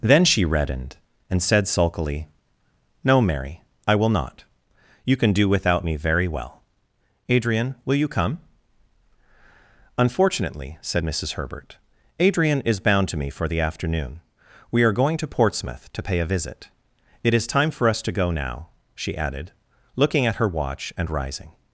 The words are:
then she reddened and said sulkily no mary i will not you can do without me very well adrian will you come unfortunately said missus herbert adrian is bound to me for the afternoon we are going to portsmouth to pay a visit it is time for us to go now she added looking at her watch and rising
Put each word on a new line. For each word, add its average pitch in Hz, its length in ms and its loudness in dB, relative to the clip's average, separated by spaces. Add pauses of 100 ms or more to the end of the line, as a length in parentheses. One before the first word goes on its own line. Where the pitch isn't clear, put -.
then 147 240 6
she 101 200 2
reddened 69 520 -2 (320)
and 90 140 0
said 104 240 2
sulkily 78 600 -2 (760)
no 131 180 4
mary 78 400 -2 (260)
i 107 80 4
will 107 140 2
not 82 360 -2 (600)
you 127 100 4
can 117 160 2
do 98 160 4
without 92 360 2
me 80 120 -2
very 82 320 0
well 67 360 -10 (680)
adrian 120 460 0 (100)
will 135 100 0
you 147 120 0
come 127 320 -2 (1600)
unfortunately 98 840 0
said - 220 -2
missus 80 300 -4
herbert - 440 -10 (440)
adrian 165 420 2
is 107 180 0
bound 98 300 2
to - 80 -4
me 71 120 -2
for 82 160 -4
the 82 140 -2
afternoon 80 600 -4 (500)
we 120 120 4
are 110 100 4
going 147 240 0
to 151 100 -6
portsmouth - 640 -2
to 87 100 -8
pay 90 180 -2
a 85 60 0
visit 80 440 -4 (520)
it 117 120 2
is 113 120 2
time 147 240 0
for 127 160 -2
us 110 180 0
to 107 80 -2
go 87 200 0
now 67 380 -6 (260)
she 85 220 -6
added 71 340 -6 (440)
looking 135 300 2
at 110 100 0
her 117 120 0
watch 73 480 -6
and 82 140 -4
rising 69 400 -6 (240)